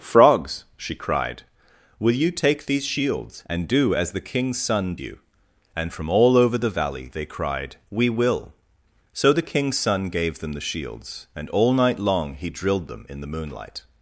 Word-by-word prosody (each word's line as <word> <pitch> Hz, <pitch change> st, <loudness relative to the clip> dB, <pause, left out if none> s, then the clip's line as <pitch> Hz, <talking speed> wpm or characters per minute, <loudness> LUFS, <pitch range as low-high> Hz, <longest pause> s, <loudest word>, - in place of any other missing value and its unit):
"Frogs!" -, -, +6 dB
she -, -, -7 dB
cried, -, -, -3 dB, 0.6 s
"will 115 Hz, +2 st, +3 dB
you 160 Hz, +7 st, +2 dB
take 145 Hz, -4 st, +1 dB
these 140 Hz, 0 st, 0 dB
shields 140 Hz, 0 st, -3 dB
and 85 Hz, 0 st, -4 dB
do 130 Hz, +1 st, +3 dB
as -, -, -1 dB
the -, -, -4 dB
King's 125 Hz, -1 st, -2 dB
son 105 Hz, -8 st, -1 dB
you?" -, -, -11 dB, 0.5 s
And 80 Hz, +1 st, -4 dB
from 80 Hz, 0 st, -7 dB
all 125 Hz, +5 st, +7 dB
over 120 Hz, 0 st, +5 dB
the 120 Hz, 0 st, 0 dB
valley 65 Hz, -9 st, -4 dB
they 75 Hz, +2 st, -6 dB
cried," 70 Hz, -2 st, -6 dB
We 120 Hz, +3 st, +2 dB
will!" 120 Hz, +2 st, 0 dB, 0.6 s
So 140 Hz, +1 st, +6 dB
the 170 Hz, -, +1 dB
King's 140 Hz, -4 st, -1 dB
son 95 Hz, -7 st, 0 dB
gave 85 Hz, -2 st, -2 dB
them 75 Hz, -2 st, -6 dB
the 75 Hz, -, -8 dB
shields, -, -, -7 dB
and -, -, -9 dB
all 115 Hz, +5 st, +3 dB
night 125 Hz, -4 st, +3 dB
long 90 Hz, -8 st, -1 dB
he 85 Hz, +2 st, -7 dB
drilled 95 Hz, -1 st, -2 dB
them -, -, -14 dB
in 70 Hz, 0 st, -11 dB
the 70 Hz, +1 st, -9 dB
moonlight. 75 Hz, -5 st, -9 dB
105 Hz, 185 wpm, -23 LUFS, 80-125 Hz, 0.6 s, all